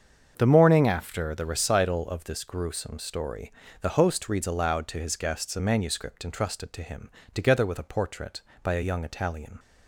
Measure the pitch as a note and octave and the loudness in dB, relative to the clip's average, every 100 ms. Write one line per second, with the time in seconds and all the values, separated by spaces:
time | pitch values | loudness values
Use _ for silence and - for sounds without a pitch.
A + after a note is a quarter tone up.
0 | _ _ _ - A#2+ D3+ E3 D#3+ C3 F2 | _ _ _ 2 8 10 10 8 6 2
1 | - - D#2 D#2+ D#2+ E2 - G#2+ F#2 F2 | -4 -6 -4 -4 -4 -2 2 4 4 0
2 | - F2 - D#2+ - F2+ E2+ - - D#2+ | -4 -8 -8 -10 -8 -6 -6 -6 -10 -10
3 | - E2+ D2 A1 - - - - F#2 - | -8 -6 -6 -8 -12 -18 -20 -6 -2 4
4 | F3+ - - G2+ F2+ F2 E2 E2 D#2 E2 | 4 2 -4 -2 -2 -2 0 -2 -4 -8
5 | D#2+ - E2 D#2 - F#2 F#2+ A2+ E2+ - | -6 -4 -4 -4 -6 -4 0 0 0 -6
6 | - _ E2+ - G#2+ - - - E2+ C2+ | -8 _ -12 -6 -6 -6 -12 -12 -12 -12
7 | - - - - A2+ C3 G2+ E2+ - - | -14 -20 -8 -2 2 2 2 -4 -6 -4
8 | F#2+ - D2 - _ - F#2 F2 F2 F2+ | -4 -6 -12 -14 _ -6 -2 -2 -2 -4
9 | D#2+ - F2+ D#2+ D2+ - _ _ | -6 -4 -6 -6 -12 -18 _ _